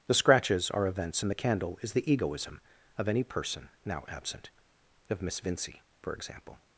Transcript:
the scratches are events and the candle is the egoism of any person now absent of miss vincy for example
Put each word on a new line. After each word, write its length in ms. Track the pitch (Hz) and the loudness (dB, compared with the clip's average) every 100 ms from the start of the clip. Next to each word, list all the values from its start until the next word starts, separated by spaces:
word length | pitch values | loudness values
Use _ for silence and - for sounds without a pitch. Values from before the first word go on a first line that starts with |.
| - | 2
the 60 | |
scratches 580 | 123 - 131 - 92 - | 4 8 8 6 0 2
are 160 | 101 95 | 0 0
events 360 | 95 85 - | 0 -4 -2
and 80 | 101 | -2
the 60 | |
candle 440 | 98 123 101 87 90 | 0 2 2 0 -6
is 100 | 113 | -2
the 180 | 127 151 | -2 2
egoism 500 | 139 80 71 - 69 - - _ - | 2 2 -2 -8 -12 -20 -20 _ -4
of 120 | 104 | 0
any 140 | 110 | 0
person 460 | 127 - - - - _ | 0 -4 -4 -8 -12 _
now 200 | 104 80 - | -6 -6 -6
absent 420 | 73 - - - _ _ _ _ _ _ | -10 -10 -10 -16 _ _ _ _ _ _
of 120 | 90 | -4
miss 180 | 87 - | -4 -4
vincy 420 | 92 87 - - _ _ | -4 -4 -6 -12 _ _
for 140 | - | -10
example 440 | - - - - - _ | -8 -10 -14 -16 -20 _